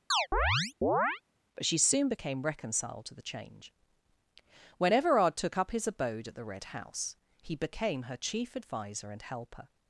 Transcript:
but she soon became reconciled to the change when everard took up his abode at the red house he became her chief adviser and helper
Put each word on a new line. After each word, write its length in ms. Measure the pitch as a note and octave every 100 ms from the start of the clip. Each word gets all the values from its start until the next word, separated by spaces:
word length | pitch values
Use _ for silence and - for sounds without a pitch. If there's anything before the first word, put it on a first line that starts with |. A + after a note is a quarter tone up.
| _ - E5 A4+ E5 - - _ - - - A4+ _ _ _
but 100 | -
she 120 | - E3
soon 320 | - C4+ C#4
became 360 | A3 D3 C3+
reconciled 640 | D3 D3+ A#2 G#2+ A#2 A2+
to 100 | -
the 60 | -
change 520 | - A#2 G#2+ G#2+ - _ _ _ _ _ _ - _ - - _
when 160 | F3+
everard 440 | A3+ E4+ B3+ F3 -
took 220 | F3 F#3
up 140 | F#3
his 160 | A#3 -
abode 400 | - B2+ A2 A2+
at 80 | -
the 100 | A2
red 200 | G2 -
house 500 | B2 - - - - _ _
he 140 | - D#3+
became 480 | D#3 - A3 C#3
her 140 | B2 B2+
chief 380 | - A3 A#3+ C4
adviser 560 | - A#2 G#2 G#2 G#2
and 100 | G#2
helper 460 | - B2 A#2+ - B2 _